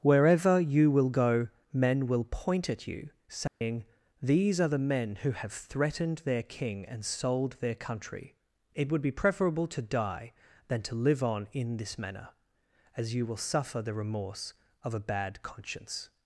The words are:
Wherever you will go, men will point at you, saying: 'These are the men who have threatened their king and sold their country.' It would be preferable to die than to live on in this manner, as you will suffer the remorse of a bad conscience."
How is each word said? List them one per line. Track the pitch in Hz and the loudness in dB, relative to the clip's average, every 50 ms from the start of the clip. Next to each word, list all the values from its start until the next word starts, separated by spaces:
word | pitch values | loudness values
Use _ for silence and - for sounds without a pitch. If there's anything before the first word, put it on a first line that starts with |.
Wherever | - 143 143 139 143 160 175 165 175 190 180 185 | 8 8 8 8 10 8 8 8 6 4 4 6
you | 175 147 139 147 151 151 | 4 4 6 6 6 8
will | 139 139 131 131 | 6 6 4 4
go, | 127 135 123 120 117 117 117 117 _ _ _ _ | 4 4 4 4 4 4 2 0 _ _ _ _
men | - 131 127 123 131 139 135 | 0 2 4 4 4 2 2
will | 120 127 120 113 | 2 2 0 0
point | - - - - - 180 185 175 - | -2 -6 -4 -2 0 0 0 0 -2
at | 117 - - | -6 -6 -6
you, | - 85 - - 147 _ _ _ | -10 -10 -10 -10 -14 _ _ _
saying: | _ - - - 143 _ _ 113 113 117 117 104 _ _ _ _ _ _ _ | _ -12 -8 -8 -8 _ _ -4 -4 -4 -6 -8 _ _ _ _ _ _ _
'These | 135 123 143 175 196 208 190 170 | 0 2 4 4 4 2 2 2
are | 180 | 2
the | 151 147 139 | 2 2 0
men | 135 139 139 127 117 107 101 | 0 0 0 0 -2 -4 -6
who | - - 143 | -2 -2 -2
have | 117 - - 107 - | -2 -2 -6 -8 -10
threatened | - - - - 135 143 151 151 - 170 165 165 156 - | -12 -14 -8 -2 0 0 0 0 -2 -2 -2 -2 -2 -2
their | 139 127 117 | -2 -2 -2
king | 113 _ - - 139 117 101 98 95 | -2 _ -8 -6 -6 -4 -4 -6 -8
and | - - 110 104 | -10 -10 -10 -8
sold | - - - - 127 127 127 135 131 - | -8 -6 -4 -2 0 0 0 0 -2 -4
their | - - 120 113 | -4 -4 -4 -4
country.' | - - - 117 107 - - - 92 - - _ _ _ _ _ _ _ _ _ | -4 -6 -8 -8 -8 -8 -10 -12 -12 -12 -14 _ _ _ _ _ _ _ _ _
It | - 143 135 | -4 -2 0
would | 160 156 | 0 0
be | 135 139 | 0 -2
preferable | - - - 202 185 - 196 180 156 165 170 | -2 2 0 0 2 2 0 0 2 0 -4
to | 165 - 147 | -2 -4 -8
die | 117 107 - 120 110 98 90 - 113 117 _ _ _ _ - _ _ - | -6 -2 -2 -2 -2 -2 -4 -8 -12 -16 _ _ _ _ -20 _ _ -4
than | 127 113 101 | -4 -4 -4
to | - 117 | -4 -4
live | 113 117 143 151 127 | 0 2 2 2 2
on | 131 117 110 104 104 104 | 0 -2 -2 -2 -6 -6
in | - 143 120 117 117 | -6 -6 -4 -4 -4
this | 107 110 - - - | -6 -6 -8 -8 -8
manner, | 104 95 98 95 - - _ _ _ _ _ _ _ _ _ _ _ _ _ | -8 -8 -8 -12 -14 -16 _ _ _ _ _ _ _ _ _ _ _ _ _
as | - 117 110 117 | -6 -6 -2 -2
you | 123 120 | -2 -2
will | 113 113 | -2 -4
suffer | 104 - - - 151 135 - - 120 | -6 -4 -2 -2 -2 -2 -2 -6 -6
the | 107 113 107 | -4 -4 -4
remorse | 107 107 107 107 104 98 95 101 - - - - _ _ _ _ _ - | -4 -4 -2 -4 -4 -6 -6 -8 -10 -12 -14 -14 _ _ _ _ _ -8
of | 127 113 | -6 -6
a | 107 | -4
bad | 101 - 104 98 98 95 98 - - | -4 -4 -4 -4 -4 -6 -8 -10 -14
conscience." | - - - 101 - - - 110 - - - - - _ _ _ | -12 -12 -12 -12 -12 -12 -12 -10 -10 -10 -12 -12 -14 _ _ _